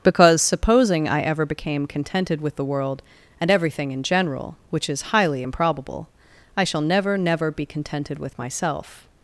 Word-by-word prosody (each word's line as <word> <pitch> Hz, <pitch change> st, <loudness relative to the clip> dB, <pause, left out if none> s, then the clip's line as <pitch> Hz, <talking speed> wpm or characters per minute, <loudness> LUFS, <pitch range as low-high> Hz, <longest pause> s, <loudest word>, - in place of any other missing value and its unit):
"Because, 175 Hz, -4 st, +8 dB
supposing 190 Hz, -5 st, +4 dB
I 150 Hz, +1 st, +1 dB
ever 155 Hz, 0 st, 0 dB
became 150 Hz, -1 st, -4 dB
contented 160 Hz, +3 st, -3 dB
with 150 Hz, -1 st, -4 dB
the 140 Hz, -, -4 dB
world, 135 Hz, -1 st, -4 dB, 0.4 s
and 170 Hz, +3 st, +2 dB
everything 155 Hz, -7 st, +1 dB
in 130 Hz, 0 st, -6 dB
general, 165 Hz, -1 st, -1 dB
which 160 Hz, 0 st, -2 dB
is 145 Hz, +8 st, -5 dB
highly 160 Hz, -12 st, +3 dB
improbable, 150 Hz, +3 st, -3 dB, 0.5 s
I 195 Hz, -, +3 dB
shall 160 Hz, -3 st, -1 dB
never, 200 Hz, +5 st, +1 dB
never 165 Hz, -3 st, 0 dB
be 150 Hz, -1 st, -6 dB
contented 145 Hz, -1 st, -7 dB
with 135 Hz, -2 st, -10 dB
myself." 125 Hz, +2 st, -5 dB
155 Hz, 160 wpm, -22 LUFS, 145-175 Hz, 0.5 s, Because